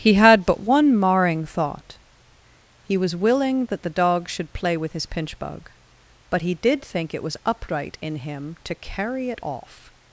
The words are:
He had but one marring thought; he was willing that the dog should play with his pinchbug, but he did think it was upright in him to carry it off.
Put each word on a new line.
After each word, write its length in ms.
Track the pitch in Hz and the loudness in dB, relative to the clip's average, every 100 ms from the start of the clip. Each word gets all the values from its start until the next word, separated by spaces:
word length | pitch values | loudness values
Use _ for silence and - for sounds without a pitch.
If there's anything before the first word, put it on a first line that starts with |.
He 140 | 220 | 6
had 320 | 196 226 220 180 | 8 8 8 4
but 120 | 170 | 0
one 360 | 202 277 302 226 | 2 4 6 4
marring 480 | 190 185 180 160 | 4 4 2 0
thought; 540 | 160 - 147 - - - _ _ _ _ _ _ _ _ | -4 -4 -4 -6 -16 -20 _ _ _ _ _ _ _ _
he 160 | - 190 | -4 0
was 180 | 185 | 0
willing 500 | 170 214 262 269 262 | 0 2 2 2 0
that 180 | 247 - | -2 -6
the 60 | 175 | -6
dog 360 | 165 180 175 175 | 0 2 2 -4
should 240 | - 165 | -8 -8
play 240 | - 175 | -4 -4
with 180 | 165 160 | -2 -4
his 120 | 160 | -6
pinchbug, 640 | - 170 156 - 143 147 - _ _ _ _ _ _ | -6 -6 -8 -8 -12 -12 -18 _ _ _ _ _ _
but 100 | 175 | -4
he 140 | 170 | -2
did 260 | 175 233 285 | 0 0 0
think 320 | - 175 160 | -4 -8 -6
it 80 | 147 | -6
was 160 | 156 - | -8 -6
upright 540 | - 226 - 156 143 - | -6 -6 -6 -6 -6 -10
in 140 | 156 | -10
him 400 | 151 143 143 147 165 | -8 -10 -10 -12 -14
to 100 | - | -12
carry 560 | 170 - - 214 262 254 | -12 -10 -8 -6 -6 -8
it 100 | 226 | -8
off. 520 | 156 127 - - - _ _ | -10 -10 -14 -20 -20 _ _